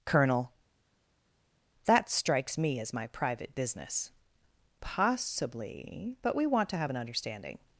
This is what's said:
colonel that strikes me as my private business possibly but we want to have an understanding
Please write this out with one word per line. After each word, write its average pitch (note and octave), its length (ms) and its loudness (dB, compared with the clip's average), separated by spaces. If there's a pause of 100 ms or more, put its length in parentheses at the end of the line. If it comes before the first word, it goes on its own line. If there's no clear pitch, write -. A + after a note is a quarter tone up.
colonel C3 460 4 (1300)
that - 240 6
strikes - 480 0
me D3 220 2
as A2 120 -6
my A2+ 160 -4
private - 480 -4
business - 580 -6 (680)
possibly F#3 1400 -2
but - 120 0
we D4 120 2
want A#3 240 2
to F3 80 -2
have D3 120 0
an C3 60 -2
understanding A2+ 640 -6 (200)